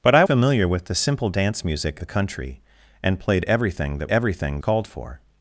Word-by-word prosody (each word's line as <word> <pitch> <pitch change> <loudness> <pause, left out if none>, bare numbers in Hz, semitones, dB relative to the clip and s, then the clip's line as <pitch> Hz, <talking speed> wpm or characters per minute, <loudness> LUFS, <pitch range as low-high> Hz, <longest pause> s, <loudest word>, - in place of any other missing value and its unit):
But - - +7
I 155 - +10
familiar 135 - +4
with 90 0 -1
the 90 - -5
simple 135 +2 +1
dance 100 +2 -1
music 75 -1 -4
the 90 - -11
country, 90 -10 -5 0.4
and 95 0 0
played 95 -1 0
everything 95 -11 -1
that 75 - -6
everything 90 -11 -1
called 110 +7 -1
for. 65 +3 -14
95 Hz, 190 wpm, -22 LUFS, 80-110 Hz, 0.4 s, I